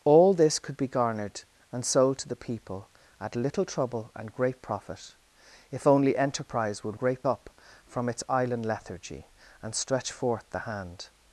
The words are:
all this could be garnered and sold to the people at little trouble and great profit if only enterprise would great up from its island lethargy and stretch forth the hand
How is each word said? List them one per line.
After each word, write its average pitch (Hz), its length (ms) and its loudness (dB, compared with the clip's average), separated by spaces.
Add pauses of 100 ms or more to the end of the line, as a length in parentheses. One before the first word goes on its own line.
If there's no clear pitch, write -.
all 170 300 8
this 156 240 4
could - 200 -10
be 135 100 -2
garnered 110 560 -2 (280)
and 123 140 -6
sold 131 340 4
to - 80 -12
the - 140 -8
people 101 480 -10 (300)
at 107 160 -8
little 139 300 -2
trouble 120 500 -6
and 110 180 -12
great 127 300 -2
profit - 520 -8 (540)
if - 160 -10
only 139 320 6
enterprise 127 680 -2
would 107 140 -6
great 127 300 -2
up - 240 -2 (340)
from 123 240 -4
its - 200 -6
island 123 360 0
lethargy 90 640 -8 (320)
and 113 140 -10
stretch - 380 -4
forth 117 380 -2
the 95 200 -6
hand 95 400 -10 (220)